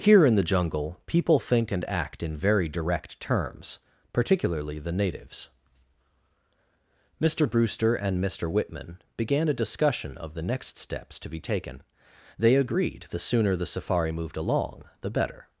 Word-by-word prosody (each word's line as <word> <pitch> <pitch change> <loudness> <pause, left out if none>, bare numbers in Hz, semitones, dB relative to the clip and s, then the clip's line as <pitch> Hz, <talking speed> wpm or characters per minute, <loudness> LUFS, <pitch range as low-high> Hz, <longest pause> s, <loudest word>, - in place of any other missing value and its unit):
Here 205 -5 +9
in 125 - +6
the 100 -3 +4
jungle, 85 -3 0
people 170 -2 +4
think 120 -4 +1
and 90 -3 -2
act - - -3
in 80 -2 -3
very 95 +3 +3
direct 85 +2 -3
terms, - - -2 0.4
particularly 85 - +1
the 85 +3 -5
natives." 95 +1 -3 1.7
Mister 160 -1 +3
Brewster 115 -2 +2
and 100 -5 -1
Mister 90 -3 -2
Whitman 85 +1 -3 0.2
began 140 +8 +1
a 150 - +3
discussion 115 - 0
of 80 -2 -10
the 80 - -6
next 125 +10 -3
steps - - -5
to - - -9
be 80 - -7
taken. - - -4 0.6
They 115 +3 +6
agreed 135 - 0
the 85 - -3
sooner 105 -4 +3
the 90 -1 -3
safari 85 -3 0
moved 80 0 -6
along, 80 - -1 0.2
the - - -4
better. - - -2
95 Hz, 155 wpm, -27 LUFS, 85-125 Hz, 1.7 s, Here